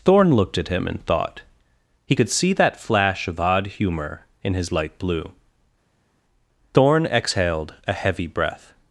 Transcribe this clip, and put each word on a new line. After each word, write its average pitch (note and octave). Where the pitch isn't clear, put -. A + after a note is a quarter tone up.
Thorn F#3
looked G#2
at F2
him F2+
and E2+
thought D#2
he C#3
could A#2+
see F#3
that F3
flash G2
of E2+
odd F#2
humor D#2+
in F#2+
his F2+
light D#2
blue. E2
Thorn D3
exhaled F2
a G2+
heavy F#2
breath. -